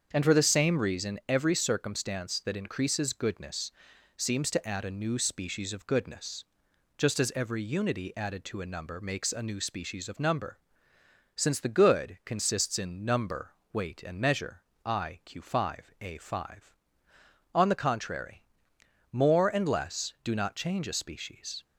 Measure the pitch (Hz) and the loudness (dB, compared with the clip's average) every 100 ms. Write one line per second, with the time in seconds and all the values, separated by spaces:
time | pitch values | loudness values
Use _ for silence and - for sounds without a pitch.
0 | _ 147 147 151 151 151 156 165 101 92 | _ 4 6 8 6 4 4 2 2 0
1 | 101 101 - 131 156 175 - 107 104 101 | -4 -6 0 2 2 0 0 0 -2 -4
2 | - 98 87 - - 101 98 - 139 - | -4 -4 -4 -4 -4 -6 -6 -2 0 0
3 | 143 - 113 - 71 - - _ - - | -2 0 -2 -2 -8 -8 -8 _ -20 -20
4 | _ - - 127 151 - 107 98 98 98 | _ -6 0 0 2 0 0 -4 -4 -4
5 | 110 120 - - 92 - 95 101 - 131 | -2 0 -2 -2 -6 -6 -6 -8 0 0
6 | - - - - - _ _ _ _ - | 0 -12 -10 -12 -14 _ _ _ _ 0
7 | 147 - 127 131 113 113 107 165 208 95 | 2 4 0 0 -2 -4 -2 -2 0 -2
8 | 92 - 104 95 - 101 90 90 80 87 | -6 -4 -4 -4 -8 -6 -6 -6 -8 -8
9 | 101 95 - 117 113 98 - 98 85 95 | -4 -2 -2 -2 -4 -4 -6 -6 -8 -8
10 | 90 101 151 156 - - _ _ _ _ | -8 -2 0 0 -4 -12 _ _ _ _
11 | _ _ _ - 151 139 127 113 202 95 | _ _ _ -2 0 0 0 6 8 6
12 | - 98 - 107 - 101 - - 90 90 | 0 -12 -8 -2 0 0 0 -2 -4 -4
13 | 110 120 104 67 - _ _ 110 87 - | 0 0 0 -6 -8 _ _ -4 -4 -8
14 | - 90 131 143 - - _ _ - 110 | -12 0 0 0 -4 -10 _ _ -4 -2
15 | 80 92 - 87 - 127 92 73 - _ | -4 -8 -14 -16 -2 0 0 -4 -18 _
16 | 98 82 - 101 82 - _ _ _ _ | -10 -10 -6 -6 -6 -14 _ _ _ _
17 | _ - - _ _ 165 190 190 139 113 | _ -20 -20 _ _ 4 4 4 2 0
18 | - 73 60 - _ _ _ _ _ _ | -2 -6 -8 -14 _ _ _ _ _ _
19 | _ 120 143 165 190 202 180 95 82 - | _ 4 6 8 6 2 2 0 0 -6
20 | - - - 107 101 - 170 190 123 - | -8 -6 -2 0 0 -2 -2 -2 -2 -4
21 | - 73 - - - - - | -6 -12 -12 -12 -12 -12 -12